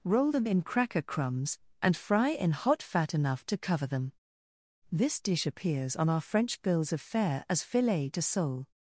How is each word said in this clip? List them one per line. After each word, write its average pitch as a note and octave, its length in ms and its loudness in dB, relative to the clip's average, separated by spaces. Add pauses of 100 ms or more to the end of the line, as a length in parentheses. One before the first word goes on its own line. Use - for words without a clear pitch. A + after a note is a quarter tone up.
Roll B3 280 2
them C4+ 180 2
in F#3 160 2
cracker A#3+ 400 0
crumbs, C3 560 -4 (240)
and F#3 140 4
fry A3 320 2
in F3+ 240 0
hot C4+ 280 2
fat - 340 -2
enough C#3 320 0
to G3+ 100 -2
cover D#3+ 280 -2
them. C3 280 -2 (800)
This G3 280 0
dish F3 280 -2
appears C3+ 480 -4
on D#3+ 120 0
our D#3+ 140 0
French - 400 -2
bills E3 320 0
of D3+ 80 -4
fare F3+ 480 -2
as F#3 140 -2
filet G#3 460 0
de E3+ 120 -4
sole. C#3 460 -2 (180)